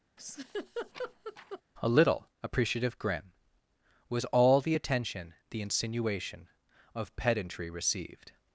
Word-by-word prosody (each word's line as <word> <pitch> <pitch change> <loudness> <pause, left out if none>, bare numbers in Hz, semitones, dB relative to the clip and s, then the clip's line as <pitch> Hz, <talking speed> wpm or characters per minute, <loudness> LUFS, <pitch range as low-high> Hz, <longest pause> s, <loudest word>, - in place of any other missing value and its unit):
A 115 - +2
little, 155 +8 +5
appreciative 120 0 0
grin 90 -4 -3 0.8
was 120 +1 -1
all 125 +2 +7
the 160 +2 +2
attention 120 - -2 0.2
the 110 - -5
insinuation 110 0 -2 0.5
of - - -6
pedantry 95 -8 -1
received. 85 0 -2
115 Hz, 90 wpm, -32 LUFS, 100-125 Hz, 0.8 s, all